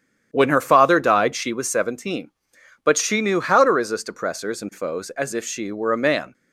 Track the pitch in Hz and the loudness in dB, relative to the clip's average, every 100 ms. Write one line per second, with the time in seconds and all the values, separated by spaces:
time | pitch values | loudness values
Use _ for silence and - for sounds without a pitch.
0 | _ _ _ 135 143 139 - 143 139 170 | _ _ _ 0 4 2 4 6 6 4
1 | 127 104 113 135 127 117 131 113 104 123 | 4 4 2 -2 -6 -6 -2 -2 -2 -6
2 | 196 147 78 _ _ _ _ _ - 147 | -8 -8 -10 _ _ _ _ _ 0 0
3 | - 214 208 185 - 214 269 151 110 110 | 0 -2 0 -2 2 4 4 2 -2 -6
4 | - - 98 82 104 117 104 - 87 82 | -8 -8 -8 -6 -8 -8 -10 -8 -6 -6
5 | 98 - 135 113 - - 101 107 113 113 | -8 -8 -6 -6 -8 -10 -8 -6 -4 0
6 | 139 127 67 _ _ | 0 -2 -6 _ _